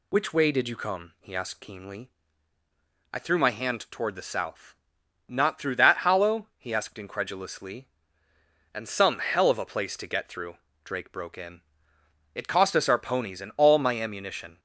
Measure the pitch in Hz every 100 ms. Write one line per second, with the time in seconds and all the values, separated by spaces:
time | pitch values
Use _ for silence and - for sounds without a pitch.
0 | _ 208 - 160 156 139 120 117 110 92
1 | 85 _ - 92 92 - - 92 95 101
2 | 127 _ _ _ _ _ _ _ _ _
3 | _ 110 - 175 131 113 127 117 - -
4 | 113 92 - 95 82 - - _ _ _
5 | _ _ - 127 147 - 143 120 131 -
6 | 180 190 208 220 208 _ 123 110 - -
7 | 101 - 98 95 92 - 95 113 131 _
8 | _ _ _ _ _ _ _ - 113 -
9 | 190 117 - 170 185 110 95 113 98 -
10 | 90 95 - - 87 85 _ _ - 92
11 | - 95 85 - 87 87 _ _ _ _
12 | _ _ _ - - 175 190 160 139 120
13 | - 127 107 92 92 - 147 151 131 117
14 | 113 101 98 - 87 82